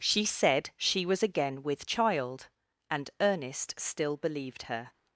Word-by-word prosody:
She 210 Hz, 0 st, +5 dB
said -, -, +4 dB
she 190 Hz, -3 st, +3 dB
was 190 Hz, +1 st, +1 dB
again 145 Hz, -10 st, 0 dB
with 145 Hz, 0 st, -3 dB
child, 140 Hz, -, 0 dB, 0.4 s
and 150 Hz, -3 st, -3 dB
Ernest 170 Hz, -10 st, 0 dB
still 145 Hz, -2 st, -1 dB
believed 140 Hz, -6 st, -5 dB
her. 115 Hz, 0 st, -7 dB
145 Hz, 140 wpm, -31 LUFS, 135-190 Hz, 0.4 s, She